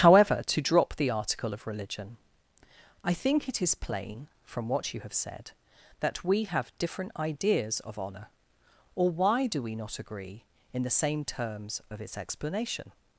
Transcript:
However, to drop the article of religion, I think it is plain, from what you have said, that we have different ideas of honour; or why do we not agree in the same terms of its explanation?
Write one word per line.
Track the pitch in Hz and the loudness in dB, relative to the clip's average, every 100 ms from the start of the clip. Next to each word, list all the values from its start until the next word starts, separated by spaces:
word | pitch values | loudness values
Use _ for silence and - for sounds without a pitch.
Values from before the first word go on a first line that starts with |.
However, | 175 190 208 113 - | 12 10 8 2 0
to | - | -2
drop | 135 170 - | 4 4 4
the | - 139 | 0 0
article | 110 104 - 113 | 0 -4 -4 -4
of | 110 - | -4 -6
religion, | 104 98 - 101 117 _ _ _ _ - - - _ | -6 -6 -8 -10 -14 _ _ _ _ -20 -20 -20 _
I | 180 | -2
think | 180 262 294 277 | 0 2 2 0
it | - | -2
is | 180 - | 0 0
plain, | - 104 98 107 147 _ | -2 -4 -6 -10 -14 _
from | - - 113 | -8 -6 -2
what | 135 - | -2 -2
you | 110 | -8
have | 104 | -6
said, | - - 98 - _ _ - - - | -6 -6 -10 -14 _ _ -20 -20 -4
that | 151 - | -4 -2
we | 175 208 | 0 2
have | 214 170 123 _ | 2 -2 -4 _
different | 170 - 185 - | -4 -2 -8 -4
ideas | 160 147 202 175 110 - | -4 0 2 2 0 -6
of | 110 104 | -8 -6
honour; | 98 95 107 _ _ _ _ _ _ - | -6 -8 -16 _ _ _ _ _ _ 0
or | 180 | 2
why | 165 190 240 262 | 4 2 2 0
do | 151 | -2
we | 117 110 | -4 -6
not | 107 - | -6 -8
agree | 104 104 95 104 _ _ _ | -8 -8 -8 -12 _ _ _
in | 127 | -2
the | 123 - | 0 0
same | 147 151 143 | 0 -2 -4
terms | - 117 104 104 - - | -4 -4 -4 -8 -10 -10
of | 107 | -10
its | 98 - | -8 -8
explanation? | 92 - 147 190 233 - - _ _ | -8 -6 -4 -2 -4 -6 -10 _ _